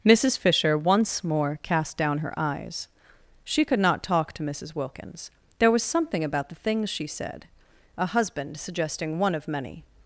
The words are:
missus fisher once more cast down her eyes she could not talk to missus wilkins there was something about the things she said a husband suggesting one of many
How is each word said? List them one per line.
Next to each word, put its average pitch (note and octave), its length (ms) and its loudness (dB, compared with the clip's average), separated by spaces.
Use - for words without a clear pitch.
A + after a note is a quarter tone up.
missus A3+ 320 6
fisher D#3+ 440 2
once F#3+ 440 2
more D3+ 380 0
cast D#3+ 340 -2
down D3 240 0
her D3+ 160 -4
eyes D3+ 520 -4
she - 200 0
could C4+ 160 2
not F#3 220 4
talk E3+ 320 0
to - 100 -8
missus D3 320 -6
wilkins - 540 -8
there A3+ 120 8
was A#3 120 2
something D#4 400 0
about C#3+ 240 -2
the - 80 -14
things A3 340 -2
she - 200 -6
said - 400 -10
a F3+ 80 0
husband E3+ 560 -2
suggesting E3 580 -4
one F#3+ 160 2
of D#3 140 -6
many C#3 380 -6